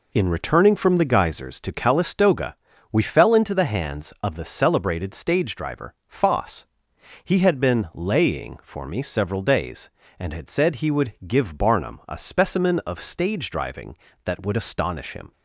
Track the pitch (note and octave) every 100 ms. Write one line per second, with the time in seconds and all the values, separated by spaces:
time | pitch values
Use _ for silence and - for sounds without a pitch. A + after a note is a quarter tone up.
0 | _ - F#2 E2+ - D#3+ G3+ G#3 F#3 F3+
1 | D3 A#2 E2+ D#2 C2 - - - A#2 C#3+
2 | F3 - G3+ - C2 - _ _ _ A2
3 | - D3+ G3 A3+ A3 F#3+ D#3 G#2 D#2 C#2+
4 | - - G#2 E2 D#2+ - D3 D#3 F2+ E2
5 | G2 - - F3+ C3+ - C#2+ A#2 A#1 _
6 | _ - G3 D3 - - - _ _ _
7 | - - - F#3 F#3 C#3 C3 A#2+ F2+ -
8 | F2 B2+ E3 C#2+ A#1 C2+ - - C#2 D#3
9 | - - F#2 G2 G2+ B2+ B1+ A#1 - _
10 | _ _ F2+ E2+ C#2+ - D#3+ B2+ D#3 D3
11 | C3 - F2 B2+ G#2+ D2 G2+ G#2+ B1 A1+
12 | - D#2 - - F#3+ F#3 F3+ F3 - F3+
13 | - - F3+ G#3+ A#2+ D#2+ C2 C2+ G#1 -
14 | _ _ - F2+ F#2+ G#2+ - - E2 E2
15 | - - G1+ _